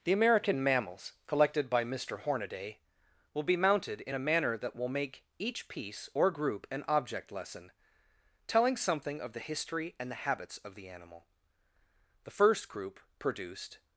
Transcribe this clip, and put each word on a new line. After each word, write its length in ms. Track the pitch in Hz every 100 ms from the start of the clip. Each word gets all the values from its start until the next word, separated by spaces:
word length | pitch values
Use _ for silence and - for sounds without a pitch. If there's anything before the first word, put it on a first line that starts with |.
The 80 | -
American 520 | 196 226 220 208 135
mammals, 500 | 135 131 98 92 - _ -
collected 420 | 147 147 151 135
by 140 | 120
Mister 340 | 117 127 - 104
Hornaday, 640 | 147 131 98 95 101 - _ _ _ _ _
will 80 | 147
be 120 | 151
mounted 460 | 175 190 202 - 104
in 140 | -
a 60 | 135
manner 380 | 139 165 139 113
that 160 | 123
will 140 | 113 123
make 380 | 139 139 - _ _
each 300 | 226 247 -
piece 420 | - 101 - -
or 180 | 139 185
group 380 | 151 147 104 -
an 140 | 135 143
object 440 | 151 131 107 -
lesson, 400 | 98 90 - 90 _ _ _ _ _ _ _ -
telling 300 | 226 240 254
something 440 | - 156 143 147
of 140 | 113
the 60 | 110
history 560 | 127 156 - 165 160 -
and 140 | 127
the 100 | 120
habits 360 | 143 127 90 -
of 180 | 101 98
the 120 | 92
animal. 380 | 90 85 85 _ _ _ _ _ _ _ _ _ _
The 80 | -
first 360 | - 208 214 -
group 320 | 107 95 - _ _
produced 600 | 139 110 90 95 - - _